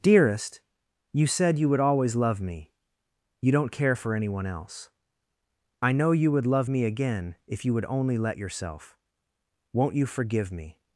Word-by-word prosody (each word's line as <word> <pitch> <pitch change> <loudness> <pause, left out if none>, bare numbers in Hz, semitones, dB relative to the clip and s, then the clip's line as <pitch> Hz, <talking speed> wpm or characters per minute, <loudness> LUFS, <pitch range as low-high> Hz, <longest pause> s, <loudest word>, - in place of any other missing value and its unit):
Dearest, 165 - +5 0.5
you 150 +2 +3
said 165 +3 +2
you 155 -1 +3
would 140 -1 +3
always 135 -4 +3
love 115 -4 +1
me 85 -4 -9 0.7
you 130 - +4
don't 145 -3 +2
care 135 -1 +1
for 115 -1 -4
anyone 100 -3 -3
else. 90 -4 -10 0.9
I 125 +1 +3
know 155 +4 +3
you 160 -1 +4
would 140 -3 +1
love 135 0 +2
me 130 -2 0
again 110 -7 -3
if 105 +3 -8
you 125 - +2
would 115 - -1
only 130 -2 -1
let 110 -1 -2
yourself. 95 -5 -10 0.8
Won't 135 +4 +1
you 140 -1 +1
forgive 110 -4 -3
me?" 80 -2 -13
125 Hz, 170 wpm, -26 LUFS, 105-140 Hz, 0.9 s, Dearest